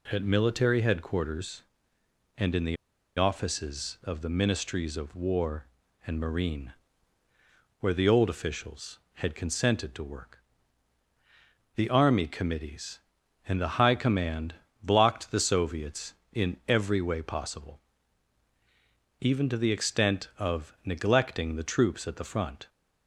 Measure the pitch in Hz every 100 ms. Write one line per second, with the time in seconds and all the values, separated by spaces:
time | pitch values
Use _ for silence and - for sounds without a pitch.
0 | - 104 98 104 113 110 123 120 113 87
1 | - 92 78 78 - - _ _ _ _
2 | _ _ _ - 95 90 82 82 _ _
3 | _ - 95 - 90 - 76 71 - -
4 | - 80 82 87 101 92 - 95 82 76
5 | 73 90 90 92 82 76 - _ _ _
6 | - 80 80 80 90 73 65 - _ _
7 | _ _ _ _ _ _ _ _ 101 87
8 | 95 117 113 80 80 - - 76 - -
9 | _ - 90 - 87 - 123 110 73 -
10 | 71 69 - - _ _ _ _ _ _
11 | _ _ _ _ _ _ _ - 107 127
12 | 143 113 80 - 87 80 76 73 - -
13 | _ _ _ _ - 92 87 - 123 123
14 | 127 98 85 80 80 - _ _ 101 104
15 | 113 - - 107 - 92 82 80 73 -
16 | - _ _ 117 92 90 - 117 101 101
17 | 87 82 80 78 76 78 73 76 _ _
18 | _ _ _ _ _ _ _ _ _ _
19 | _ _ 127 135 139 120 117 104 - -
20 | 104 98 - - 98 85 78 _ 95 80
21 | 101 127 127 - 82 80 82 - 110 -
22 | - - 87 113 82 69 - _ _ _